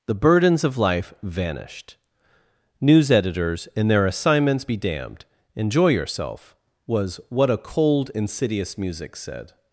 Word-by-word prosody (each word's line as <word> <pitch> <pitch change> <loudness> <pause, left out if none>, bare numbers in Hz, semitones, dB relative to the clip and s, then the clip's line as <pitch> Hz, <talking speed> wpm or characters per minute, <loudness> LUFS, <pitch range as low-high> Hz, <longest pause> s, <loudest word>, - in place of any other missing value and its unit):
The 110 - -2
burdens 170 - +4
of 135 -5 -1
life 90 -6 -1
vanished. 85 - -8 0.8
News 150 +1 +6
editors 90 -5 0
and 110 0 0
their 105 -2 +4
assignments 140 - +1
be 120 -4 -5
damned. 75 -8 -7 0.3
Enjoy 110 +12 +2
yourself, 140 - -4 0.3
was 100 -5 -3
what 130 +1 +2
a 115 - 0
cold, 145 +1 0
insidious 105 -2 -4
music 85 -6 -8
said. - - -12
110 Hz, 130 wpm, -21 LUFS, 95-140 Hz, 0.8 s, News